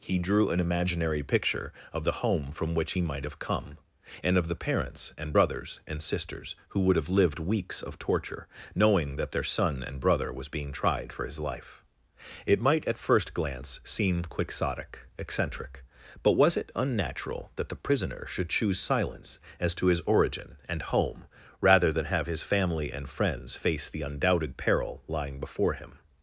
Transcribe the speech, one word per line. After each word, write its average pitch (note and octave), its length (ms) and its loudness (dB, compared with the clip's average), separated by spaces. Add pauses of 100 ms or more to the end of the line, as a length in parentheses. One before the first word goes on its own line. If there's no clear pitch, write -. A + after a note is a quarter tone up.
He F#2 140 0
drew G2+ 320 4
an F2 100 2
imaginary E2+ 600 0
picture - 500 -2 (220)
of D2+ 140 -2
the - 180 0
home D#2+ 280 2
from E2 220 -2
which E2 200 0
he F#2 100 0
might C#2+ 240 -2
have - 140 -8
come, C#2+ 400 -4 (440)
and F#2 140 4
of E2 120 2
the E2 60 0
parents - 640 -2
and D2+ 180 -6
brothers D2+ 540 2
and D#2 160 -4
sisters - 540 -4 (140)
who G2+ 120 2
would F#2 140 6
have D#2 140 2
lived F#2 300 4
weeks F#2 420 -2
of - 180 -10
torture - 480 -2 (280)
knowing F2 400 4
that D2 160 -2
their C#2+ 120 -2
son D#2 380 0
and C2+ 200 -8
brother D2+ 300 2
was C2 180 -8
being D2 220 -4
tried C2 400 -2
for A#1+ 140 -6
his D2 140 -6
life. - 440 -8 (600)
It G2 140 6
might C#3 280 2
at A2+ 100 -2
first - 360 2
glance C#2 500 -4
seem F2 400 2
quixotic, - 840 -4 (120)
eccentric, - 680 -4 (400)
but G#2+ 80 8
was C#3+ 240 6
it - 180 -4
unnatural G#2+ 840 -2
that E2 120 -2
the - 140 -8
prisoner F2 440 0
should - 240 -4
choose G2+ 300 2
silence - 580 -2 (220)
as F2 160 2
to F#2 100 0
his F2 160 4
origin F2+ 560 2 (100)
and E2 140 -4
home, - 460 -2 (320)
rather F#2 320 6
than D2+ 140 0
have D#2+ 200 -2
his E2 160 -2
family E2+ 500 0
and C#2+ 160 -8
friends D2+ 480 -2
face D#2+ 340 -2
the D2+ 120 -6
undoubted D2+ 560 0
peril C2 480 -2
lying C#2+ 320 -4
before E2 360 -2
him? B1 260 -14 (220)